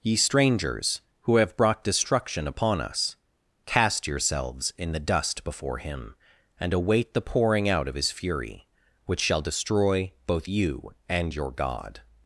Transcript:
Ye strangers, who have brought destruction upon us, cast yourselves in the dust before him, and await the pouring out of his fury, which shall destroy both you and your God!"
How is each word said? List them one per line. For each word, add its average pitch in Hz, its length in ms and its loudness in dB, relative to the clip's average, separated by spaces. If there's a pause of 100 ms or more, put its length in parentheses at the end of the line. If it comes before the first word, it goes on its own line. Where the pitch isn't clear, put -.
Ye 110 120 2
strangers, 107 840 2 (200)
who - 140 2
have 110 200 4
brought 110 280 2
destruction - 640 0
upon 98 340 0
us, - 360 -4 (500)
cast - 400 2
yourselves 67 680 -2
in 85 180 -4
the 78 60 -2
dust 78 440 -2
before 69 340 -6
him, 65 380 -10 (440)
and 87 140 0
await 101 400 2
the - 80 0
pouring 110 480 2
out 80 180 2
of 65 60 -6
his 69 160 -2
fury, 64 580 -6 (380)
which 90 140 -2
shall 80 240 0
destroy 95 680 0 (140)
both 87 260 -2
you 90 440 -2 (180)
and 85 240 0
your 71 180 -4
God!" 60 500 -6 (240)